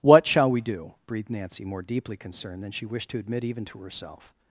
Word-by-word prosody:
"What 150 +2 +12
shall 130 - +7
we 120 -2 +2
do!" 105 -8 -6
breathed 110 -3 -6
Nancy, 100 -5 -7
more 95 -1 -7
deeply 120 0 -4
concerned 90 +1 -8
than 100 - -9
she 110 +2 -6
wished 115 +1 -5
to 120 - -3
admit 120 +3 -4
even 120 -2 -4
to 95 - -14
herself. 95 0 -11
110 Hz, 225 wpm, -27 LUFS, 95-120 Hz, -, What